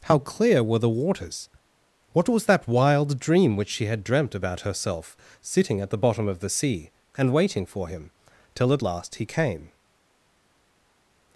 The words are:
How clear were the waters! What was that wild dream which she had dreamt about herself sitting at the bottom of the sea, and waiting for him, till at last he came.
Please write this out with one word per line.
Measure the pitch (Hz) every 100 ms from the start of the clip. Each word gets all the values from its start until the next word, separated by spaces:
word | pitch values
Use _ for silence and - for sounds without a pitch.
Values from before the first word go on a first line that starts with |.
How | - 156
clear | 127 - 233 160
were | 110 113
the | 117
waters! | 113 160 190 82 - - _ _ _ _ _ _
What | - 180
was | 226
that | - 190 -
wild | 120 139 143 147 135
dream | - 175 160
which | 101 101
she | -
had | 107 110
dreamt | 95 135 139
about | 101 92 90
herself | 104 - 107 82 - - - -
sitting | - 180 190 101
at | 98
the | 110
bottom | 120 110 104
of | 90
the | 98
sea, | - 143 95 76 _ _ -
and | 135
waiting | 143 190 104 90
for | 101 85
him, | 87 76 _ _ _ _
till | - 123
at | 139
last | 101 87 - -
he | 110
came. | - 151 82 76 _ _ _ _ _ _ _ _ _ _ _ _ _ _ _ _